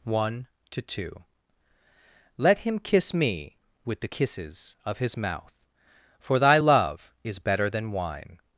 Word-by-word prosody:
One 110 +2 -3 0.2
to - - -7
two - - -9 1.1
Let 185 +10 +5
him 225 -2 -3
kiss 200 -2 +2
me 115 - -2 0.3
with - - -6
the - - -6
kisses 75 - -5
of 105 0 -6
his 120 -2 -1
mouth: 105 -3 -7 0.6
for 130 - +1
thy 140 +3 +8
love 150 -3 +3
is 110 -4 -2
better 100 +2 0
than 110 0 -5
wine. 85 -6 -8
115 Hz, 140 wpm, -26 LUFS, 105-150 Hz, 1.1 s, thy